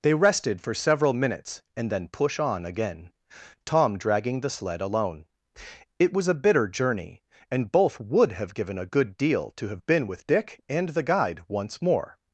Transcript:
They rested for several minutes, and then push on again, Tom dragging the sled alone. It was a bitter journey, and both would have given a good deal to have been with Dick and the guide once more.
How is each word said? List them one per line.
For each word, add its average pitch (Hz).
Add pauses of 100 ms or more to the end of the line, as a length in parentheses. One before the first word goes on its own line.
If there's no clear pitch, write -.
They 151
rested 156
for 113
several 147
minutes, 120 (160)
and 117
then 92
push -
on 107
again, 90 (540)
Tom 143
dragging 107
the 135
sled 87
alone. 98 (760)
It 175
was 185
a 180
bitter 143
journey, 104 (300)
and 127
both 180
would 127
have 92
given 95
a 92
good 107
deal 110
to 113
have 98
been 160
with 95
Dick -
and 165
the 156
guide 135
once 101
more. 170 (160)